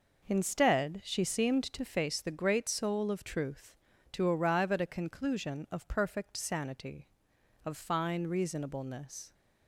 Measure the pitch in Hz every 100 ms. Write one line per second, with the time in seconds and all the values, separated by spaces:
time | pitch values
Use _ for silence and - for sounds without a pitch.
0 | _ _ - 196 185 - 277 139 147 190
1 | - - 180 - 233 269 - - 262 180
2 | 151 - - 156 185 214 - - 214 208
3 | 208 196 - - 139 147 - - _ _
4 | _ - 180 165 170 170 190 190 175 -
5 | 170 - 277 247 151 139 165 175 - -
6 | 202 - - - - 165 135 131 135 143
7 | - _ _ _ _ _ 160 151 - 165
8 | 170 170 170 180 180 156 143 139 131 127
9 | 139 - - _ _ _